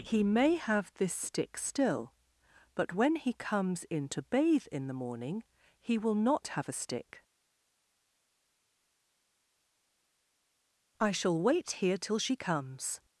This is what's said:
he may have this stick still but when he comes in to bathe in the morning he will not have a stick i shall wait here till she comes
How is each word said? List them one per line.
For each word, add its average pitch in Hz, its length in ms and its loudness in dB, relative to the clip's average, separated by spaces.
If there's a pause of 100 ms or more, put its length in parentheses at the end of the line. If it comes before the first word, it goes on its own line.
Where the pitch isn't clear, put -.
he 214 200 2
may 240 320 6
have 214 400 -2
this 185 180 0
stick - 440 -4
still 151 560 0 (640)
but 175 180 -2
when 254 220 4
he 254 180 -2
comes 185 520 -2
in 143 240 -4
to - 120 -6
bathe 294 500 2
in 135 160 -4
the 131 60 -6
morning 127 500 -6 (360)
he 233 180 0
will 220 180 0
not 226 340 2
have - 200 -4
a - 40 -8
stick - 480 -8 (3750)
i 208 120 4
shall 175 300 0
wait 285 300 2
here 190 260 0
till 214 220 -4
she 262 160 0
comes 135 680 -4 (180)